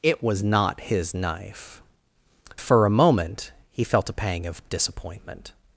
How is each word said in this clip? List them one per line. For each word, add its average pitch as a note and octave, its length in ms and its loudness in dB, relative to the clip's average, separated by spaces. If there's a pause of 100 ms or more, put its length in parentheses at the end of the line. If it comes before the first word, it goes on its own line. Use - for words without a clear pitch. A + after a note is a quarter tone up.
It D#3 200 0
was G#2+ 200 0
not G#2 380 2
his F2+ 320 -4
knife, F#2 720 -8 (720)
for A2 300 6
a G2+ 40 4
moment G#2+ 600 2 (200)
he A#2 120 -2
felt - 260 0
a - 20 -10
pang F2 340 -4
of - 240 -12
disappointment. - 800 -8 (240)